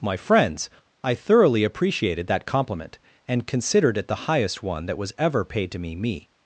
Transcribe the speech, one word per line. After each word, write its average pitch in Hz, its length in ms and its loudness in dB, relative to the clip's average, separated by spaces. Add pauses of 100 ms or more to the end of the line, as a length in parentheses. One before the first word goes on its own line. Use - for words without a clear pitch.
My 98 140 0
friends, 113 500 2 (360)
I 131 100 0
thoroughly 147 500 4
appreciated 104 640 -2
that 95 220 -2
compliment, 107 500 -4 (300)
and 123 180 -2
considered 127 540 2
it 95 80 -6
the - 180 -4
highest 139 380 0
one 87 240 -4
that 85 100 -4
was 98 220 -6
ever 143 260 0
paid 95 280 -4
to 95 60 -8
me 85 160 -6
me. 98 360 -6 (140)